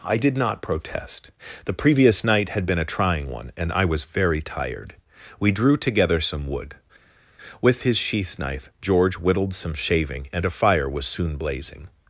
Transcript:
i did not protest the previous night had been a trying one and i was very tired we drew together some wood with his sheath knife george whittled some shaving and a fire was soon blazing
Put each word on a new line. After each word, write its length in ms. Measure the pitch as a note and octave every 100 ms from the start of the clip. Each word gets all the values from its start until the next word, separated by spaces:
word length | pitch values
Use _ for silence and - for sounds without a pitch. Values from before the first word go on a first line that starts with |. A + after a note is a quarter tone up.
i 140 | F2 A2
did 180 | C#3
not 260 | C3 A#2 G#2
protest 680 | - D#2+ - - - - - _ - -
the 80 | -
previous 500 | F#2+ D3 C3+ B2+ G#2+
night 260 | A#2 G#2+ G#2
had 160 | G#2+
been 140 | F2+ F2
a 60 |
trying 440 | D#2+ - F#2+ D#2+ C#2
one 220 | A#1+ -
and 160 | - E2
i 140 | F#2
was 180 | F#2 D#2
very 380 | - G2+ F#2 D#2
tired 540 | - - C2 G1+ - - _ - - -
we 140 | G#2
drew 240 | G2+ B2+ D3
together 440 | C3 G#2 F2 E2
some 260 | - D2+ C#2
wood 300 | C#2 C#2 - _ _ _ _ _ - - -
with 240 | B2 B2
his 140 | B2+ A2+
sheath 420 | - A2 F#2 -
knife 320 | C#2 C#2 - _
george 360 | F#2+ F2+ F#2 F2+
whittled 340 | F2+ F#2 G2
some 220 | F#2 E2+
shaving 540 | D2+ - E2+ D2 C2 C2+
and 120 | F2
a 60 | F2
fire 380 | - G#2+ E2+ C2+
was 180 | C#2+ -
soon 300 | - E2+ C#2+
blazing 520 | D2 C2+ - - - _